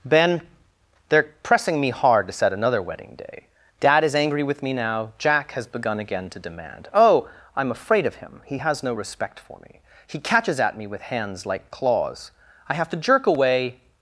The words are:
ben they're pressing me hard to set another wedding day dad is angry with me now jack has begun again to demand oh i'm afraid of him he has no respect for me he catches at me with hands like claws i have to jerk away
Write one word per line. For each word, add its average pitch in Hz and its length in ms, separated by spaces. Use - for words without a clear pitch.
ben 160 360
they're 151 200
pressing 190 360
me 139 100
hard 117 380
to 101 60
set 98 200
another 110 280
wedding - 360
day - 260
dad 147 240
is 143 120
angry 147 280
with 143 200
me 131 100
now 113 440
jack 151 360
has 120 140
begun 113 320
again 95 300
to - 100
demand 85 540
oh 202 340
i'm 135 160
afraid 190 340
of 113 100
him - 300
he 135 140
has 143 260
no 123 100
respect 104 480
for - 200
me - 200
he - 120
catches 202 420
at 110 160
me 107 100
with 101 140
hands 101 460
like 95 240
claws 85 640
i 139 60
have 160 160
to 185 60
jerk 254 300
away 127 520